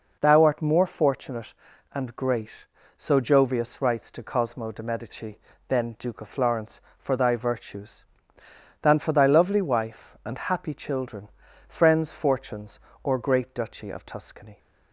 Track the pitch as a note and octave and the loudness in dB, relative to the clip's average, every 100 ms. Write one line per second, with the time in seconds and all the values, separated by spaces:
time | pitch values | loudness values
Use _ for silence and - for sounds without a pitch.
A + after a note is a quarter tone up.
0 | _ _ D3+ D3+ D#3+ D3 D3+ D#3+ F#3 - | _ _ 4 6 6 4 0 2 0 2
1 | D3 C3 - A#2+ A2 _ _ _ _ C#3+ | 0 0 -8 -8 -10 _ _ _ _ -8
2 | B2+ - C3 A#2+ G#2+ - - _ _ _ | -6 -4 -2 -2 -4 -16 -20 _ _ _
3 | - C#3 B2 C#3 C3 B2 A#2 - C3 A#2 | 0 2 4 4 4 0 -4 -2 -2 -2
4 | - - A2+ C3 A#2 - A2 G#2+ A2+ A#2 | -6 -12 -4 -2 -2 -4 -8 -8 -6 -6
5 | - - A2 G#2 _ _ _ B2+ A#2 A2 | -8 -12 -12 -14 _ _ _ -2 -2 -6
6 | B2 - G#2 - B2 A#2 G#2+ - _ _ | -8 -8 -10 -2 0 0 -6 -12 _ _
7 | - B2+ B2 A#2+ A#2+ A#2 - G2+ G#2 - | -4 0 2 2 -2 -4 -8 -14 -12 -16
8 | _ _ _ _ - - - _ D3+ D3+ | _ _ _ _ -20 -20 -20 _ 2 4
9 | - D3 C3+ D3+ F3+ G3+ E3+ A#2+ A2+ - | 2 4 6 6 4 0 0 -2 -2 -10
10 | - - - C#3 - F3+ - D3 - C3+ | -20 -14 -10 -8 -4 -4 -4 -8 -4 -4
11 | B2+ G#2 G2+ _ _ - - - D#3+ D#3+ | -4 -10 -14 _ _ -20 -16 4 4 6
12 | D#3+ - D3 C3 - G#2 G#2+ - _ _ | 0 -2 0 0 -4 -10 -10 -16 _ _
13 | D3 C3 C#3 C3 B2 - A2 - G#2 - | -4 -2 2 0 0 -6 -6 -8 -12 -12
14 | - G#2 - - G#2+ G#2 _ _ _ | -10 -10 -10 -12 -20 -20 _ _ _